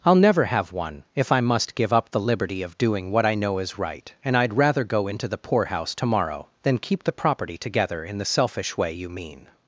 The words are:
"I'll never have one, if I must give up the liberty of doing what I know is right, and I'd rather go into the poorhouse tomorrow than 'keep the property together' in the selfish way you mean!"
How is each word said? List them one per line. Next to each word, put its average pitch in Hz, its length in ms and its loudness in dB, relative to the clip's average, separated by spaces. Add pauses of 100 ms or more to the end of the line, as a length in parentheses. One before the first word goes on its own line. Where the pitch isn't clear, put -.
"I'll 180 120 6
never 185 300 6
have 101 280 -2
one, 80 300 -8 (100)
if - 180 0
I 131 100 4
must 120 340 0
give 113 180 0
up 117 160 2
the - 100 -2
liberty 101 440 -2
of 85 160 -12
doing 101 320 0
what 110 120 4
I 110 120 2
know 101 240 -2
is 92 180 -6
right, 82 340 -8 (140)
and 131 100 2
I'd 120 220 2
rather 143 260 2
go 104 240 -2
into 104 200 -6
the 98 100 -4
poorhouse 92 560 -2
tomorrow 87 560 -2 (140)
than 127 160 2
'keep - 240 -4
the - 80 0
property 92 460 -2
together' 92 460 -2
in 101 140 -8
the 101 80 -4
selfish - 500 -2
way 87 180 0
you 87 180 -10
mean!" 76 400 -14 (180)